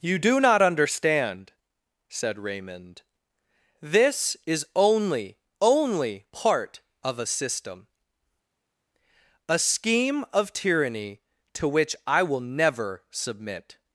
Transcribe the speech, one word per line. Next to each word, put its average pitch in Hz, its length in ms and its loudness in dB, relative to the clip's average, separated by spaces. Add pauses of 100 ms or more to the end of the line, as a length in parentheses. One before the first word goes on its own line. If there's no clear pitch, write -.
"You 180 140 0
do 226 220 4
not 233 240 6
understand," 147 880 0 (560)
said 107 300 -6
Raymond. 95 640 -10 (760)
"This 214 560 0 (120)
is 160 180 -2 (100)
only 190 640 2 (240)
only 202 680 2
part 156 500 -2 (220)
of 127 160 -4
a 117 80 -4
system: 101 580 -6 (1600)
a 170 100 2
scheme 254 720 0
of 202 220 0
tyranny 117 680 -2 (320)
to - 160 -4
which 151 260 0 (140)
I 160 160 4
will 139 160 -2
never 123 720 -2
submit. 104 640 -10 (180)